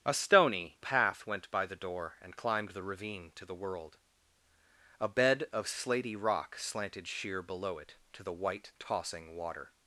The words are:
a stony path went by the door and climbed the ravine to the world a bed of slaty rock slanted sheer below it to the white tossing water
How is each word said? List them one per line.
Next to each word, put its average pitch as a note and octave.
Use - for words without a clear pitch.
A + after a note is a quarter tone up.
a C#3+
stony A2+
path A#2
went G2+
by F#2+
the F#2
door F2+
and F#2
climbed G#2+
the F#2+
ravine F#2+
to G2+
the F2+
world F2+
a G#2+
bed C3
of G#2+
slaty A#2+
rock G2+
slanted G2
sheer F#2+
below F#2
it D2+
to -
the F2+
white F#2+
tossing E2
water E2